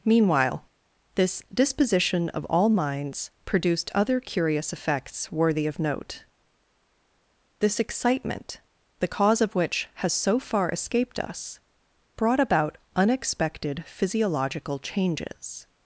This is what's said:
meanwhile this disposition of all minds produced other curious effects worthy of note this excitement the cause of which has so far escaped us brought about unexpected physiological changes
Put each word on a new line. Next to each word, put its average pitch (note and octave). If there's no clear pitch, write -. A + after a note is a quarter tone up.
meanwhile E3+
this -
disposition F#3+
of D3
all F#3
minds C#3+
produced E3+
other G#3
curious D#3+
effects -
worthy D#3
of D3
note -
this G#3
excitement -
the F3
cause G#3+
of G#3+
which -
has -
so G#3+
far G3+
escaped -
us -
brought A#3
about D#3
unexpected E3
physiological D#3
changes -